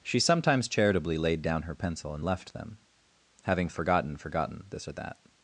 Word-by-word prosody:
She 125 - +1
sometimes 155 -5 +5
charitably 95 -8 +2
laid 80 0 +1
down 80 0 -1
her 80 -1 -9
pencil 80 -5 -6
and 75 +2 -7
left 95 +1 -3
them, 110 -1 -12 0.7
having 90 -2 +1
forgotten 75 -1 0
forgotten - - -5
this - - -10
or - - -7
that. - - -10
85 Hz, 175 wpm, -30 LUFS, 80-110 Hz, 0.7 s, sometimes